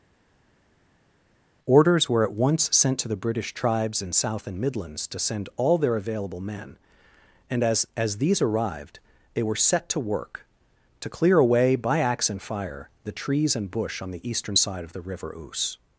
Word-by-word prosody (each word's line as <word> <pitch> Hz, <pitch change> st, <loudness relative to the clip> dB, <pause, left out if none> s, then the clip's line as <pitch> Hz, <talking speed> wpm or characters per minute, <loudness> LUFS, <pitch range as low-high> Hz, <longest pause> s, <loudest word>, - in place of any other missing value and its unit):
Orders 150 Hz, +3 st, +6 dB
were 115 Hz, -2 st, +3 dB
at 105 Hz, -, -2 dB
once 155 Hz, +8 st, +3 dB
sent 130 Hz, -1 st, +6 dB
to -, -, -1 dB
the 110 Hz, -, -3 dB
British 115 Hz, +2 st, -5 dB
tribes 110 Hz, -3 st, -1 dB
in 90 Hz, -3 st, -9 dB
south 110 Hz, +4 st, 0 dB
and 95 Hz, -1 st, -9 dB
midlands 105 Hz, -, -4 dB
to -, -, -9 dB
send 105 Hz, -4 st, -1 dB
all 165 Hz, +8 st, +3 dB
their 125 Hz, -7 st, 0 dB
available 100 Hz, -4 st, -6 dB
men, 100 Hz, +2 st, -11 dB, 0.7 s
and 120 Hz, -1 st, -1 dB
as 115 Hz, -2 st, +4 dB
as 110 Hz, -3 st, -2 dB
these 185 Hz, -, +2 dB
arrived 105 Hz, -10 st, -3 dB, 0.4 s
they 115 Hz, -, -1 dB
were 110 Hz, -1 st, +3 dB
set -, -, +2 dB
to -, -, 0 dB
work -, -, -7 dB, 0.5 s
to -, -, -7 dB
clear 175 Hz, +1 st, +3 dB
away 125 Hz, +1 st, +5 dB
by 125 Hz, +7 st, -1 dB
axe 125 Hz, -6 st, +2 dB
and 100 Hz, -1 st, -9 dB
fire 95 Hz, -10 st, -9 dB
the -, -, -8 dB
trees 145 Hz, 0 st, 0 dB
and 100 Hz, -5 st, -5 dB
bush 110 Hz, 0 st, -5 dB
on 95 Hz, -, -8 dB
the 90 Hz, +5 st, -10 dB
eastern 105 Hz, -4 st, 0 dB
side 95 Hz, -3 st, +3 dB
of 85 Hz, -, -20 dB
the 95 Hz, -, -10 dB
river 95 Hz, 0 st, -10 dB
Ouse. -, -, -4 dB
110 Hz, 180 wpm, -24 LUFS, 100-125 Hz, 0.7 s, Orders